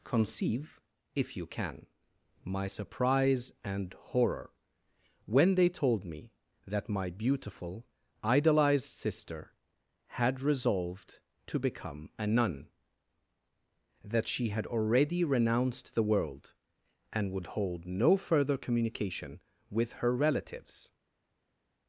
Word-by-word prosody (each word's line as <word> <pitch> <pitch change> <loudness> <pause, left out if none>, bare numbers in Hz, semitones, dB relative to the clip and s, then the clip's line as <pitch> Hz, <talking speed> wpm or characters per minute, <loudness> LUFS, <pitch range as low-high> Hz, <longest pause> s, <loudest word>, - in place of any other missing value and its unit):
Conceive, 115 +5 0 0.3
if - - -2
you - - -5
can, - - -6 0.6
my 95 +1 -3
surprise 130 +5 +1
and 100 -2 -4
horror, 125 -1 -1 0.8
when 145 - +6
they 180 -1 +6
told 125 - 0
me 80 -3 -11 0.3
that 105 +1 -3
my 95 -3 -2
beautiful, 105 -2 -3 0.4
idolized 145 +2 +5
sister - - -3 0.5
had 130 +1 0
resolved 100 -10 0 0.3
to - - -1
become 75 +2 -5
a 105 -1 -2
nun. 105 - +1 1.4
That 115 +2 0
she 120 -3 +1
had 110 +1 -3
already 125 +10 +2
renounced 125 -2 +1
the 115 - +4
world, 100 -10 -1 0.6
and 100 -3 -1
would 95 -3 -5
hold 90 -4 -4
no 95 - +5
further 145 -7 +2
communication 115 -6 -2 0.3
with 115 +3 -1
her 120 0 +1
relatives. 155 - -2
115 Hz, 105 wpm, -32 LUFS, 100-135 Hz, 1.4 s, when